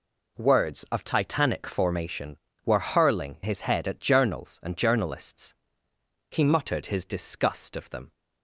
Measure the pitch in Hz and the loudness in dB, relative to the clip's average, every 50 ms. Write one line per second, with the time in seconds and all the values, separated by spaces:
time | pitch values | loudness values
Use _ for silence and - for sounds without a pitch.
0 | _ _ _ _ _ _ _ - 113 131 135 113 90 78 78 - - _ 117 110 | _ _ _ _ _ _ _ 0 4 4 6 6 4 2 -2 -4 -4 _ -4 -4
1 | - - - 110 95 - - - 147 135 95 - - - - - 95 90 87 87 | -2 0 0 0 0 0 0 2 2 2 2 -2 -6 -6 -2 0 2 2 2 0
2 | 82 80 - - 73 76 71 _ _ _ _ _ _ 117 107 98 - - - 175 | -4 -4 -8 -8 -10 -10 -12 _ _ _ _ _ _ 2 2 2 2 2 2 4
3 | 165 147 117 90 73 71 69 - - 104 101 - - - 113 87 - 98 95 _ | 4 4 2 0 -4 -8 -10 -8 -4 -2 -2 0 0 0 -2 0 0 -4 -6 _
4 | - - 135 135 131 107 80 64 85 - - - - 85 87 - - 113 120 117 | 0 4 4 4 4 2 -2 -4 -8 -12 -14 -8 -6 -6 -4 0 2 2 2 2
5 | 95 80 69 - - - - - - - - _ _ _ _ _ _ _ _ _ | 0 -2 -4 -4 -6 -6 -4 -4 -8 -8 -8 _ _ _ _ _ _ _ _ _
6 | _ _ _ _ _ _ - - 147 139 156 160 - - - 76 - - 104 95 | _ _ _ _ _ _ -2 2 2 4 4 2 0 -2 -4 -4 -2 -2 -2 -2
7 | - _ 101 92 - - - _ - 107 - - - - - - - - - 64 | -2 _ -4 -4 -2 -4 -2 _ 0 -2 0 -2 -6 -6 -6 -8 -8 -8 -10 -10
8 | 65 - _ _ _ _ _ _ | -10 -12 _ _ _ _ _ _